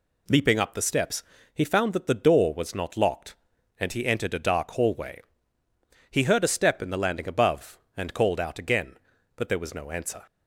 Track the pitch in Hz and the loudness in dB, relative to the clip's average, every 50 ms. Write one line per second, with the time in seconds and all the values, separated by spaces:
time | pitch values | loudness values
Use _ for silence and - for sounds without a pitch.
0 | _ _ _ _ _ - 131 147 143 - 110 107 98 - - 104 - - - 139 | _ _ _ _ _ 2 2 4 4 4 2 2 0 -2 -2 -4 -4 -2 0 -2
1 | 90 - - - _ _ _ - - _ _ - 151 - - 202 233 220 180 - | -2 -2 -6 -12 _ _ _ -20 -20 _ _ -4 -2 2 2 0 2 0 -2 -4
2 | - - 131 101 - 151 170 139 95 80 76 82 82 - - 98 87 - - 110 | -2 -2 -4 4 6 6 6 6 4 2 0 -4 -8 -6 -4 -6 -6 -6 0 2
3 | 104 90 67 - _ - - _ _ _ _ _ _ _ _ _ 101 90 - 117 | 2 2 2 -2 _ -20 -20 _ _ _ _ _ _ _ _ _ -6 -4 -4 -4
4 | - 123 113 110 104 95 - 85 78 - 90 85 76 - - - 120 113 98 - | -2 -2 -2 -2 -2 -4 -6 -2 0 0 0 0 -2 -4 -2 0 0 0 0 -2
5 | 69 65 - - - _ _ _ _ _ _ _ _ _ _ _ _ _ _ _ | -8 -12 -12 -16 -20 _ _ _ _ _ _ _ _ _ _ _ _ _ _ _
6 | _ _ - 139 131 135 208 233 175 - - - 202 170 - - 101 92 95 92 | _ _ -2 0 2 2 2 2 2 0 0 2 2 2 2 0 -6 -6 -4 -2
7 | 98 92 87 82 80 92 87 117 120 98 78 73 - - - _ _ _ _ - | -2 -2 -2 -4 -8 -4 0 2 2 2 2 -2 -10 -20 -20 _ _ _ _ -8
8 | 90 85 - - 117 101 87 85 85 80 - - 87 - 120 107 85 - - _ | -8 -8 0 0 0 2 2 -2 -4 -6 -6 -10 -2 0 0 0 0 -6 -14 _
9 | _ _ _ _ _ _ _ - 120 - 101 85 82 78 - 87 71 71 80 87 | _ _ _ _ _ _ _ -8 -4 -2 -2 -4 -4 -8 -10 -12 -10 -6 -8 -6
10 | 82 - - - - _ _ _ _ | -6 -8 -12 -12 -18 _ _ _ _